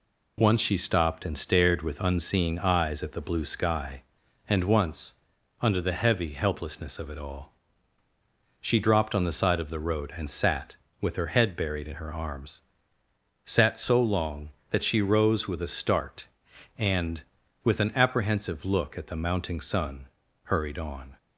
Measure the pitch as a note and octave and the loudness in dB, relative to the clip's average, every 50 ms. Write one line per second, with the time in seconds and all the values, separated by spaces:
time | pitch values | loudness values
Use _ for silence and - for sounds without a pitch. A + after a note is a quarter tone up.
0 | _ _ _ _ _ _ _ - A2 G#2+ A2+ A2+ - - G2+ E2+ - - - F2 | _ _ _ _ _ _ _ 4 4 6 6 4 2 0 0 -2 0 0 2 2
1 | E2 E2 - - - F2+ D#2 - - - F#2+ F2+ F2 F2+ F2 E2 D#2+ D#2+ D2 - | 2 2 0 -4 -6 -6 -4 -4 -2 2 4 6 6 6 4 2 -2 -6 -4 -2
2 | G2+ F2+ F2+ F2 - - - F#2+ F2 E2 D#2+ F2 F#2+ F#2 F2+ F2 E2 D#2 D#2 D2+ | 0 0 2 2 0 0 0 0 0 0 -2 0 0 2 2 2 2 0 -2 -6
3 | - D#2 - - D2 - E2+ E2 D2 - - - - E2+ E2 D2+ C#2 C#2+ C2+ C2+ | -6 -6 -8 -8 -4 -2 -2 -2 -2 -4 -4 -2 -2 0 0 -2 -4 -8 -10 -12
4 | _ _ _ _ _ _ _ _ _ - G#2 F#2+ F2+ F#2+ A2 A2 F#2 D#2+ D#2+ - | _ _ _ _ _ _ _ _ _ 0 2 2 4 4 4 4 4 0 -4 -8
5 | - - _ _ _ _ _ _ _ _ _ _ - A2+ G2 F#2 E2+ F2+ F2 - | -10 -10 _ _ _ _ _ _ _ _ _ _ 0 0 0 2 0 -2 -2 2
6 | - A#2 A2 F#2 F2 D#2 C#2+ C#2+ G#2 G2+ F#2 - - D#2 - - - D2+ - - | 2 0 2 2 -2 -6 -4 0 0 0 0 0 -6 -8 -8 -10 -10 -10 -8 -10
7 | D#2+ D2 D2 D2 D2 C#2+ C#2 C#2 C#2 _ _ _ _ _ _ _ _ _ _ _ | -10 -10 -8 -10 -8 -10 -10 -12 -14 _ _ _ _ _ _ _ _ _ _ _
8 | _ _ _ _ _ _ _ _ _ _ _ _ - - - A2 G#2+ A2 A2 G#2+ | _ _ _ _ _ _ _ _ _ _ _ _ -2 0 2 2 4 6 4 4
9 | A2 - - G2+ F2+ F2 D#2+ - - F#2 F2 E2 D#2+ D2+ D#2+ D#2 D#2 E2+ D#2+ D2+ | 4 2 0 0 0 0 0 2 2 2 2 2 -2 -6 -6 -4 -2 -2 -2 -4
10 | D2 C#2+ - E2 D2+ C#2+ - - - F#2+ D2+ C#2 - - - _ _ _ _ _ | -4 -8 -8 -8 -6 -6 -2 2 2 2 2 0 -6 -12 -20 _ _ _ _ _
11 | - F2+ - - E2+ E2 - B2+ A#2 G2+ F2 - E2 D2+ D2+ D2+ C#2+ D2+ D2+ D#2 | -4 -4 -2 -2 -4 0 2 2 2 2 0 -4 -4 -4 -4 -6 -6 -8 -10 -8
12 | D#2+ D#2 D#2+ D#2+ D#2+ D#2 C#2+ C#2 C#2 - - - _ _ _ _ _ _ _ _ | -8 -8 -6 -6 -4 -6 -6 -8 -10 -14 -16 -18 _ _ _ _ _ _ _ _
13 | _ _ _ _ _ _ _ _ _ - - - A2 A2 - - - - B2 B2 | _ _ _ _ _ _ _ _ _ 0 4 4 4 4 2 -2 0 2 4 4
14 | B2 A2 G2+ F2 D#2+ D#2 D2+ D2 D2 D2 - _ _ _ - G#2 - - - A2 | 4 2 2 0 0 -2 -4 -8 -10 -12 -16 _ _ _ -2 -2 0 2 2 2
15 | G2+ F#2+ G#2+ G#2+ A2 A2 A2 G#2 - - F2+ D#2 F2 E2 - - - - G2 E2 | 4 4 4 4 6 4 2 0 -2 -4 -4 -4 -4 -6 -6 -4 0 2 2 2
16 | - - _ - - _ _ _ _ _ - - - _ _ - A2+ G2 F#2+ F2+ | 0 -4 _ -20 -20 _ _ _ _ _ -20 -20 -20 _ _ -2 0 0 0 0
17 | E2+ E2 E2 D#2+ - _ _ _ _ _ _ _ _ A#2 G#2 - G#2+ G#2+ - C3+ | 0 -2 -4 -6 -10 _ _ _ _ _ _ _ _ 0 2 2 0 0 4 4
18 | B2+ B2+ - B2+ G2+ G#2 G#2+ G2 - - E2 D2+ - F#2+ G2 F#2 D#2+ - - - | 2 4 4 -2 0 0 0 0 0 -4 -6 -4 -2 0 0 0 0 -2 -8 -12
19 | D2+ - E2+ D#2+ D#2+ F2 F2+ F2 E2+ - F2 D#2+ - - - F#2+ D#2+ C#2 C2+ C2+ | -10 -6 -6 -4 -2 0 -2 -2 -2 -4 -6 -4 -4 -2 -2 -2 -2 -2 -6 -12
20 | C2+ - _ _ _ _ _ _ _ - F#2+ E2 D#2 D2 C#2 E2+ D#2+ D2+ C#2 C#2 | -16 -18 _ _ _ _ _ _ _ -2 0 0 0 -4 -6 -6 -8 -8 -8 -10
21 | C2+ C2+ C#2 _ _ _ _ | -12 -16 -20 _ _ _ _